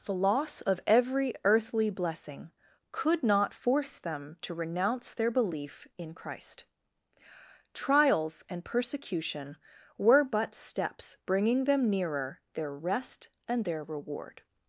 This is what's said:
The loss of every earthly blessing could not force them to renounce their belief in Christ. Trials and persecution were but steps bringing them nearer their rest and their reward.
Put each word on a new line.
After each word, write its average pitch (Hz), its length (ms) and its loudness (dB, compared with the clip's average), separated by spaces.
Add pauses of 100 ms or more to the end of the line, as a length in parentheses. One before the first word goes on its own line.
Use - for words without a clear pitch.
The 196 80 -2
loss 196 480 2
of 185 280 2
every 254 460 4 (100)
earthly 220 460 2
blessing 160 640 -6 (400)
could 330 300 0
not 202 320 2
force 277 460 0
them 151 420 -6
to 175 120 -8
renounce 175 600 -2
their 226 160 0
belief 175 580 -2 (100)
in 165 160 -8
Christ. - 500 -10 (1080)
Trials 262 760 4
and 175 160 -6
persecution 160 920 -2 (400)
were 247 260 6
but 220 320 -2
steps - 720 -2
bringing 226 400 2
them 277 240 4
nearer 156 500 -2 (140)
their 151 200 -4
rest 175 560 -4 (180)
and 240 180 0
their 156 180 -2
reward. 147 580 -8 (260)